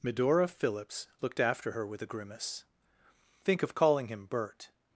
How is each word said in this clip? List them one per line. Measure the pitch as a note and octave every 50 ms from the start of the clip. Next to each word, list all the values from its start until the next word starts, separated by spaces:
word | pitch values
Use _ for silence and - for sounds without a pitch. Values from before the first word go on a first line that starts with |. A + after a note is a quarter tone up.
| -
Medora | A#2+ A2+ A#2+ B2+ C3+ D#3 F3 F3+
Phillips | F3 - _ - B2 G#2 G#2 G#2 _ - - - _ _ _
looked | - B2 - -
after | B2 A#2 B2+ - - -
her | G#2+ A#2 G#2+
with | G2+ G#2+ G2+
a | A2
grimace. | G2+ B2 A2 G#2 G2+ G#2 A2+ - - - - - _ _ _ _ _ _ _ _ _ _ _ _ _ _ _ _
"Think | - F#3+ F3
of | - - -
calling | - D#3+ D#3 D3 C#3 B2+
him | G#2+ A2+ G#2 G2
'Bert'!" | G2 C3 A#2+ A2 G2+ - _ - - _ _ _ _ _